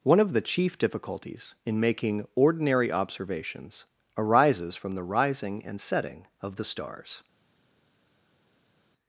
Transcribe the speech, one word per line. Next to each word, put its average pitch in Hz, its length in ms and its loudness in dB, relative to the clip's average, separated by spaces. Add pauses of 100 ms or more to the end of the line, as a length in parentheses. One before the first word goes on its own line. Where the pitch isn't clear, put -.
One 156 160 8
of 208 140 2
the 113 80 4
chief - 380 -2
difficulties - 720 -4 (100)
in 110 160 -2
making 110 540 0
ordinary 139 580 2
observations 92 920 -6 (320)
arises 110 580 4
from 95 180 -8
the 95 100 -6
rising 107 600 -2
and 101 160 -10
setting 85 460 -6 (140)
of 98 160 -8
the 110 80 -8
stars. - 580 -10 (1900)